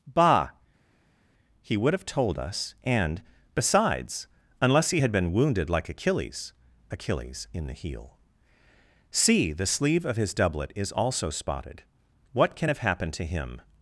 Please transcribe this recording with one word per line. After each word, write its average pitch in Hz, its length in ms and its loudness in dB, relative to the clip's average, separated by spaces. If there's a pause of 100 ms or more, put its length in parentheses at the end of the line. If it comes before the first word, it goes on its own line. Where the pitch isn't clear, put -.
"Bah! 139 420 6 (1120)
he - 160 -4
would 123 160 2
have 190 120 -6
told 101 340 0
us; - 360 -8 (100)
and, 95 360 2 (320)
besides, 131 760 0 (320)
unless 135 300 4
he 170 100 0
had 135 120 2
been 90 220 2
wounded 101 380 2
like 82 180 0
Achilles - 640 -4 (380)
Achilles 64 640 -6
in 80 120 -6
the 65 60 -8
heel" 64 460 -12 (920)
"See, 143 440 4
the 90 100 -2
sleeve 156 400 0
of 120 140 -4
his 104 160 -2
doublet 76 420 0
is 101 160 -6
also 110 380 -2
spotted. - 540 -8 (500)
What 139 220 2
can 160 120 -2
have 147 120 -2
happened 90 360 -2
to 90 120 -6
him?" 69 360 -6 (200)